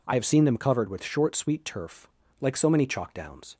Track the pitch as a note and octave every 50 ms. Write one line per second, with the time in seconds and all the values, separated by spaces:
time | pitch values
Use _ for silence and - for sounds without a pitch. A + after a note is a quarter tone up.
0 | _ - C3+ B2+ A2 - - D3+ D3+ C#3+ A#2+ A2 - C#3 B2+ A#2+ G#2+ G2 G2 F2+
1 | - - - D3 D3+ D#3 - - - D3+ D3+ D#3 _ - - G#2 E2+ - - -
2 | - _ _ _ _ _ _ _ - C3+ C3 - - D#3 D#3+ D3+ C3+ C3 - -
3 | F2+ - _ F2+ D#2+ D2+ C#2 C2 - - -